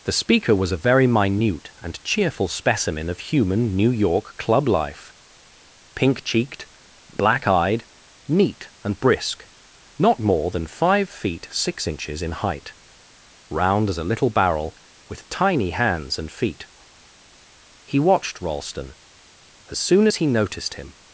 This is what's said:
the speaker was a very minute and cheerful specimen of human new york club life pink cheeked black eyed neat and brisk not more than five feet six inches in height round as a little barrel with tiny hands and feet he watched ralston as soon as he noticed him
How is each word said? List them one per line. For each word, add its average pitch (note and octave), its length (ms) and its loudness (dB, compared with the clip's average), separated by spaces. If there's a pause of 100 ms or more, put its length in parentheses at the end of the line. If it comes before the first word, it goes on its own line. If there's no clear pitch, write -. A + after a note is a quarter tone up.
the - 80 -2
speaker - 440 2
was F#2 160 0
a F#2 60 -2
very C3 280 4
minute G2+ 640 2 (140)
and E2+ 200 -10
cheerful D3+ 440 -2
specimen E2+ 600 -2
of F2+ 100 -6
human G#2+ 560 0
new G#2 160 4
york G#2 460 0
club B2+ 300 0
life D#2 460 -2 (800)
pink C3 300 0
cheeked - 420 -4 (500)
black A2 320 2
eyed G2 380 2 (420)
neat D#3 440 0 (120)
and G2+ 160 -4
brisk - 460 0 (540)
not G3 200 2
more F2+ 300 2
than E2+ 160 -4
five F#3+ 420 0
feet - 440 -8
six - 340 -6
inches D2+ 380 -6
in E2 80 -4
height E2 420 -6 (760)
round G2 400 2
as E2+ 80 -4
a E2 100 -4
little A#2 220 0
barrel E2 440 0 (320)
with - 220 -16
tiny E3 400 0
hands E2 480 -2
and D#2+ 140 -8
feet - 340 -6 (1200)
he C#3 140 -2
watched E3+ 420 0
ralston D2 540 -8 (760)
as - 80 -8
soon G#3 300 4
as G#3 120 2
he D#3+ 100 0
noticed A2+ 480 0
him C#2 180 -14 (200)